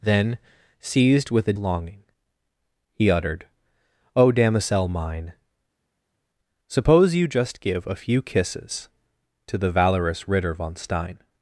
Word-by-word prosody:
Then, 105 +3 +1 0.4
seized 135 +1 +3
with 115 -2 +1
a 105 - +2
longing, 95 0 -6 0.9
He 110 -2 +3
uttered, 85 -2 -2 0.7
"O 125 0 +7
damosel 110 -5 +2
mine, 80 0 -7 1.3
Suppose 170 +4 +5
you 175 0 +2
just 125 -2 -2
give 90 -2 -4
a 95 - -5
few 120 +6 -1
kisses 90 -7 -4 0.6
To - - -5
the 95 -2 -1
valorous 90 -1 +1
Ritter 95 -4 -1
von 80 +1 -8
Stein!" 90 -1 -7
100 Hz, 120 wpm, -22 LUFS, 90-120 Hz, 1.3 s, O